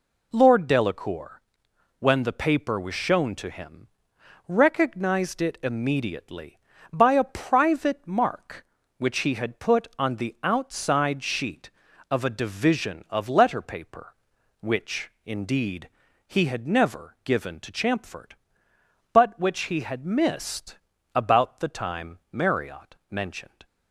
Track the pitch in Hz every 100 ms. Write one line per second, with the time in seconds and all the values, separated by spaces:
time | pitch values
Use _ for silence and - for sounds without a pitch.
0 | _ _ _ 226 262 240 147 131 107 -
1 | - 82 71 - _ _ _ _ _ _
2 | 131 135 120 - 156 151 - 104 92 90
3 | - 180 131 92 90 87 78 80 - _
4 | _ _ - - - 185 302 - 320 185
5 | 185 190 185 - 165 - 131 117 123 143
6 | 113 78 _ 87 78 _ _ _ - 160
7 | 240 277 262 - - 254 311 302 285 277
8 | - 196 233 - - - _ _ _ _
9 | 127 - 147 113 120 - - 233 - -
10 | 131 117 120 - 170 240 262 - - 143
11 | 143 139 - - 120 80 - _ _ _
12 | _ 135 127 110 113 98 143 160 107 82
13 | - 107 107 147 247 127 - 87 - -
14 | - _ _ _ _ _ 107 107 - -
15 | - _ - 104 98 135 110 87 - _
16 | _ _ _ 196 160 123 120 233 180 -
17 | - _ - 120 92 80 - - 233 254
18 | - - - - _ _ _ _ _ _
19 | _ - 220 185 185 180 - 165 127 127
20 | 151 233 330 - - - - - _ _
21 | _ 127 110 117 131 _ 156 - 92 85
22 | 82 87 _ 113 185 110 69 - - _
23 | _ 101 95 - - _ - _ _